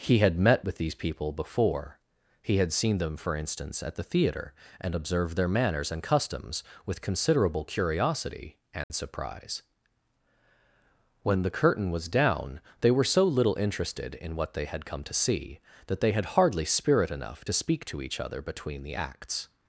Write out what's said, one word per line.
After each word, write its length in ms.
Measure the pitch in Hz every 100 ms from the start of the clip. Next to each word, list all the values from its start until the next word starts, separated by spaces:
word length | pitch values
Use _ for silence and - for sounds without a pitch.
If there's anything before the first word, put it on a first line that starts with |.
He 160 | - 117
had 220 | 101 82
met 260 | 104 123
with 120 | 98 -
these 180 | 82
people 360 | - 82 78 76
before. 680 | 76 78 - 87 73 73 - _ _ _ _
He 160 | - 98
had 160 | 90
seen 240 | - 113 98
them 200 | 82 78
(for 180 | -
instance) 480 | 76 78 - 69 -
at 140 | 69 -
the 120 | -
theatre, 460 | 175 135 69 - _ - -
and 160 | 92
observed 400 | 82 76 87 87
their 120 | 82 90
manners 440 | 107 120 76 71
and 100 | 82
customs 640 | - 147 - 67 - - - - -
with 160 | 95
considerable 600 | - 95 - 151 95 80
curiosity 960 | 78 - 87 82 135 151 - - - _ _
and 220 | - 73
surprise. 680 | - - - 62 - - - _ _ _ _ _ _ _ _ _ _ _ _ _ _ _ _
When 220 | 104 95
the 100 | 90
curtain 380 | - 160 - 95
was 180 | 85 82
down, 520 | 117 143 73 67 67 - -
they 100 | 120
were 140 | 127
so 220 | 127 180
little 300 | 190 127 113 -
interested 560 | 104 - 87 - 65
in 200 | - 82
what 200 | 82 78
they 100 | -
had 220 | 73 80 -
come 160 | 73
to 100 | 71
see, 460 | - - 92 69 67 _ -
that 140 | - -
they 140 | 113
had 200 | 104 85
hardly 320 | - 87 90
spirit 460 | 78 - - 131 85
enough 340 | 69 57 -
to 80 | -
speak 320 | - - 160 -
to 140 | 76
each 200 | 65 -
other 200 | 65 62
between 420 | 73 - 78 71
the 120 | 69 -
acts. 540 | 73 - - - - _